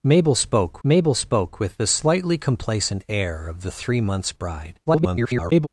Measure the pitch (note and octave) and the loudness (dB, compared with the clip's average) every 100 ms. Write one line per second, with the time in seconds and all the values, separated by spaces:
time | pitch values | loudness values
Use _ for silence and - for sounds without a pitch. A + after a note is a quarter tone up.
0 | C3+ E3 D#3 A#2+ - A2+ F2+ - C3+ E3+ | 6 4 4 2 2 0 0 -2 2 4
1 | D#3+ B2 - A2+ F2+ - G2+ - A2 - | 4 0 0 0 0 -4 -6 -2 -2 0
2 | D#3 F3+ F3+ E3+ - B2 - A2 - G2 | 0 0 0 -2 0 -2 -2 -2 -2 -6
3 | - G#2 F2+ D#2+ D#2+ F2 F2+ - - B2 | -4 -2 -2 -4 -8 -8 -8 -6 -2 0
4 | G#2 F#2+ - - F2+ D#2+ D#2+ - - D#3+ | 0 -2 -4 -6 -8 -8 -10 -8 0 2
5 | A#2+ F#2 A#2 B2 A#2+ E3+ D3+ | 2 0 -2 -2 2 0 2